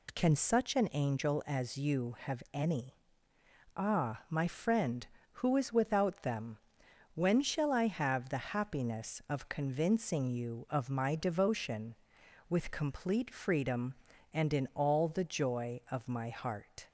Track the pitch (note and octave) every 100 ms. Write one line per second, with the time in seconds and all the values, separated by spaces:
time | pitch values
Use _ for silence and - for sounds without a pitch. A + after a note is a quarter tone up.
0 | - - E3+ D3 - A#3 C4 C4+ G#3+ D3
1 | C#3+ C3+ D3+ D3 - C#3 B2 - C#3+ C#3
2 | A#2+ A#2 - B2 - C#3 D#3 C#3+ C3 _
3 | _ _ _ _ _ - - - G3+ G3+
4 | A#2+ A2 - D#3+ E3+ - - A3+ C#3 B2
5 | - - _ - B3+ C4+ B3+ A3+ G#3+ G3+
6 | G3+ - C3 A2 A2+ G#2+ _ _ - -
7 | - - F#3 A#3 C#4+ - D4+ B3+ A3+ F3
8 | C#3+ C3 B2+ C3 - G#3 G3+ D3 A#2+ A2+
9 | - - - C#3+ - - C#3 C3 E3 A3
10 | - D#3 B2+ A#2+ A#2+ A#2 - D3+ B2+ C3+
11 | C3 D#3+ F3+ E3 G3 A3 - G#2+ A2+ A2+
12 | _ - - - - F3 - - D3 -
13 | F3+ A3 B3 - - D#3+ C3 B2 B2 -
14 | - - - D#3 D#3 C#3+ C3 - C#3+ D3+
15 | E3 D#3+ F3 - C3+ A#2+ A#2+ B2 - C3
16 | - A#2+ A2+ A2+ B2+ G#2 - - -